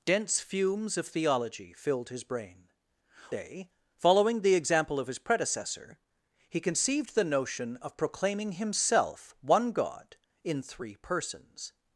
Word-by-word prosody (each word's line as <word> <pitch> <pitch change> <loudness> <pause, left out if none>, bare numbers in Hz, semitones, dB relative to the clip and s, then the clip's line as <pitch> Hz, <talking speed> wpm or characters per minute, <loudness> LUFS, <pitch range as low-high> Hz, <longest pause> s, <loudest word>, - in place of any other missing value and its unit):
Dense 195 +3 +3
fumes 195 +1 -1
of 170 - -2
Theology 130 - -1
filled 125 +4 -3
his 125 -2 -9
brain. 100 -8 -9 0.6
Day, 185 +1 -9 0.3
following 205 +6 +5
the 195 -1 +6
example 155 -3 +3
of 130 - -5
his 130 -3 -6
predecessor, 230 - -2 0.5
he 170 - -2
conceived 265 - +1
the 220 - +5
notion 125 -5 -2
of - - -11
proclaiming 200 +6 -2
himself 205 +1 +1
one 240 +1 +4
god 455 - -4 0.3
in 155 -6 -3
three 110 -5 -12
persons. - - -6
170 Hz, 130 wpm, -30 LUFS, 130-205 Hz, 0.6 s, the